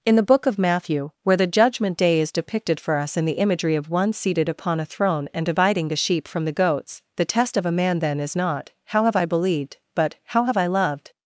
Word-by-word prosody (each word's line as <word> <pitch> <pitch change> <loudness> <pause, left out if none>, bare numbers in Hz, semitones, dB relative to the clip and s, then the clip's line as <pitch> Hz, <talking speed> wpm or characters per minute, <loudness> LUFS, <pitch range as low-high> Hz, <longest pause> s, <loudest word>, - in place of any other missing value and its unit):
In 225 -1 +5
the 225 - +5
Book 265 +6 +4
of 255 - +1
Matthew, 175 -6 0
where 190 -1 +4
the 190 - +4
Judgment 215 0 +2
Day 170 -2 +3
is 155 0 -1
depicted 170 -1 -2
for 155 -2 -1
us 145 +1 -4
in 165 - +1
the 160 - 0
imagery 175 -3 +1
of 155 +1 -5
One 190 +5 +1
seated 175 -6 -1
upon 165 +1 -3
a 155 - -4
throne 155 -4 -1
and 165 - -4
dividing 175 0 +2
the 155 - -3
sheep 160 +2 0
from 165 -2 -4
the 155 - -1
goats, 155 -3 -1
the 175 - +1
test 240 +7 0
of 195 -4 0
a - - 0
man 180 0 +1
then 150 -3 -1
is 145 +2 -5
not, 180 -5 -3
"How 215 +1 +1
have 230 -2 +2
I 185 -2 +3
believed?" 170 -4 -2 0.2
but 160 -2 0
"How 235 +1 +1
have 255 -3 0
I 185 - +3
loved?" 175 -6 -1
175 Hz, 245 wpm, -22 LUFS, 160-195 Hz, 0.2 s, In